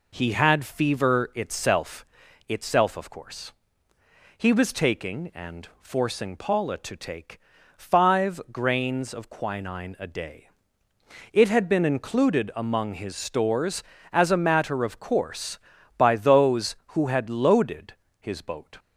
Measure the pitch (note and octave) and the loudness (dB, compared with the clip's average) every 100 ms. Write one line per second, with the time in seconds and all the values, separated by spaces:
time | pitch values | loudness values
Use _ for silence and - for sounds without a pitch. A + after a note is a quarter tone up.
0 | _ - B2 G2+ D3+ D3+ C3 - D3+ C#3 | _ -2 -2 2 2 2 -2 -4 -2 2
1 | C3 B2+ B2 A#2+ G#2 - B2+ F#2 D2+ - | 2 2 -2 -8 -8 -2 2 2 0 -16
2 | - _ - _ - A2 - B2+ G#2 - | -20 _ -20 _ -8 -8 0 2 2 -2
3 | - - - - - _ _ _ _ _ | -14 -18 -18 -18 -18 _ _ _ _ _
4 | _ _ _ _ A#3 A#3 C4 - C#3+ A2 | _ _ _ _ 2 4 2 2 0 0
5 | F#2+ A2 F3+ - E2+ E2+ F2 _ - C3 | -6 -8 -12 -12 -12 -12 -16 _ -6 -2
6 | A#2+ - G2 F2+ - G#3 F3 F2+ - F#2+ | -2 -4 -10 -8 -4 -2 -2 -8 -10 -14
7 | - E2+ - - _ _ _ _ - F3+ | -12 -12 -14 -20 _ _ _ _ 2 4
8 | F3+ F#3+ G3 E3+ - A#2+ B2+ B2+ B2+ C3 | 6 4 0 -6 -12 -2 0 0 -2 -4
9 | B2+ A#2 - - G#2+ G2+ F#2+ F#2 F#2 F#2+ | -6 -10 -14 -10 -8 -6 -8 -8 -10 -10
10 | F#2+ F2+ D#2+ D2 _ _ _ _ _ _ | -10 -8 -10 -14 _ _ _ _ _ _
11 | _ - - G3 A3 A3+ F3+ F#3+ D#3+ C#3 | _ -20 -2 4 4 4 2 2 2 0
12 | - A#3 C4+ D3+ G#2+ - A2+ A2+ G#2+ F2+ | -2 2 2 2 -2 -6 -2 -2 -2 -6
13 | G2+ - - B2+ A2 A2+ F3 - - - | -10 -8 -4 0 2 2 -2 -6 -12 -20
14 | - E3+ F3 F#3 E3+ D#3+ D3+ C3+ A#2 - | -2 2 2 2 2 2 0 -4 -4 -6
15 | - A#3 D#2+ - - - _ _ _ - | -2 -2 -2 -10 -12 -14 _ _ _ 2
16 | B2 A#2 B2 C#3 C#3 A#2+ G#2+ - _ - | 4 4 6 6 6 2 -2 -10 _ -2
17 | C#3+ C3 A2 A#2 C3+ A#3 E3 D#2 - - | 0 0 -2 0 4 4 2 -6 -14 -20
18 | _ _ - F#2 - D#2+ - - _ | _ _ -8 -8 -8 -10 -12 -20 _